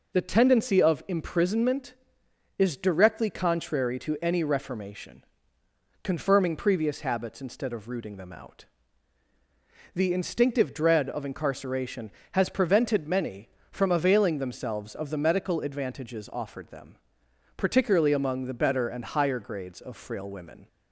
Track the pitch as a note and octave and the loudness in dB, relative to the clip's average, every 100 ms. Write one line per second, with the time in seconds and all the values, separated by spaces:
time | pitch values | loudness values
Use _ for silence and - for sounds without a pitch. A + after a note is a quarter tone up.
0 | _ F#3 - A3 B3+ B3 - F#3 D#3+ D3 | _ -2 2 4 6 6 4 4 6 4
1 | - F3 - E3+ F3+ A3 A#3+ C4+ - _ | -2 -6 -2 0 0 2 0 -2 -6 _
2 | _ _ _ _ _ - F#3+ C#3 F#3 D#3+ | _ _ _ _ _ 0 0 2 0 4
3 | A3 - A3 - F3+ E3+ - D3 B2 B2+ | 4 4 -2 0 0 0 -2 -2 0 -2
4 | - D3+ E3+ F3 D3+ C#3 - A#2 G2+ G#2 | -4 -2 0 0 0 -2 -2 -8 -8 -12
5 | - F#2 _ _ _ _ _ _ _ _ | -16 -20 _ _ _ _ _ _ _ _
6 | - E3+ - G3 F3+ D#3+ G#3 F#3 D#3 C3+ | -4 -2 4 4 4 0 2 2 0 -2
7 | C#3+ A#2 A2 - C3+ - C3 A2+ G#2+ B2 | -4 -4 -4 -8 -12 -6 -6 -6 -6 -8
8 | G#2+ G2 F2+ D#2+ - - - _ _ _ | -8 -12 -12 -14 -16 -20 -20 _ _ _
9 | _ _ _ _ _ _ _ _ - E3+ | _ _ _ _ _ _ _ _ -10 -2
10 | F#3 F3+ - - B3 A#3+ D#3 B2 D#3+ E3 | 0 0 -4 2 2 4 0 2 4 4
11 | C3 D3 C#3 C3+ D3+ C3 C3 C3 B2+ - | 2 -4 -6 -2 -2 -2 -4 -4 -4 -8
12 | A2 - _ F#3+ F3+ - E3+ G3+ A#3+ G#3 | -12 -14 _ 0 0 0 4 4 4 -2
13 | D3 F#3 C#3 G2 - _ _ - G3 F3 | 0 -2 -2 -8 -16 _ _ -2 2 2
14 | F3+ G#3 G3 D3+ C3 - B2 G#2+ G#2 - | 4 4 4 0 -4 -4 -4 -4 -6 -8
15 | D3 C#3+ D#3 F#3 F#3 E3 C#3 C#3 C3 C3 | -4 0 2 2 0 -4 -2 -4 -6 -6
16 | B2 A2+ G#2 A#2+ A2 - F2 D#2 D2+ - | -8 -8 -8 -8 -8 -10 -14 -16 -18 -20
17 | _ _ _ _ _ - F#3+ B3+ B3 F#3 | _ _ _ _ _ -4 2 2 4 4
18 | D3+ C#3+ C3+ C3 B2+ A#2+ D3 C3 A#2+ B2 | 4 2 0 -2 -4 0 0 2 -2 -4
19 | A#2+ D#3 C#3+ B2+ G2+ G#2 F#2 F2+ - A#2 | -4 0 0 -2 -4 -8 -8 -10 -14 -14
20 | - G#2+ G2 G2 E2+ - - _ _ | -8 -8 -6 -10 -12 -18 -20 _ _